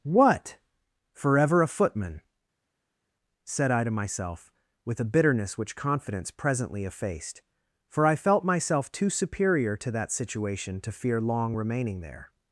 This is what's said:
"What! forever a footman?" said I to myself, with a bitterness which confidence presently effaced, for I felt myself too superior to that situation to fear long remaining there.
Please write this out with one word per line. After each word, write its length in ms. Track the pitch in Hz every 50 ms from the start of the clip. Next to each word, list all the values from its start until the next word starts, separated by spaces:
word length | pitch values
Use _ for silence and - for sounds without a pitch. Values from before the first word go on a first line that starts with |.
| _
"What! 540 | 143 170 233 277 254 156 - _ - - _ _ _ _ _ _ _ _ _ _ _ _
forever 480 | - - 143 139 139 151 147 170 175
a 60 | 165
footman?" 560 | - - - 208 - - 107 98 87 78 78 _ _ _ _ _ _ _ _ _ _ _ _ _ _ _ _ _ _ _ _ _ _ _ _ _
said 280 | - - - 143 131
I 120 | 123 117 117
to 60 | 117
myself, 600 | 110 104 101 98 - - 95 87 85 - - _ _ _ _ _ _ _ _
with 140 | 117 117 -
a 60 | 120
bitterness 520 | 107 110 160 156 151 131 113 101 92 -
which 180 | - 107 - -
confidence 540 | - - 143 143 139 - - 104 95 82 -
presently 560 | _ - - 147 135 123 123 - 85 101 98
effaced, 560 | 95 - - 117 101 87 80 - - - - _ _ _ _ _ _ _ _ _
for 180 | _ - 156 151
I 100 | 156 156
felt 280 | - - 202 202 - 180
myself 480 | 185 180 165 - - 170 143 135 -
too 180 | - - 202 202
superior 680 | - - 196 - - - 196 190 180 151 120 104 104
to 120 | - - 131
that 220 | 110 113 101 -
situation 680 | - - 123 - - 110 104 101 101 92 - 98 92 95
to 100 | - 113
fear 280 | 104 - - 123 117 113
long 360 | 113 117 117 117 117 113 113
remaining 480 | 110 107 110 117 127 127 113 95 90
there. 300 | 82 73 62 62 - - _ _ _ _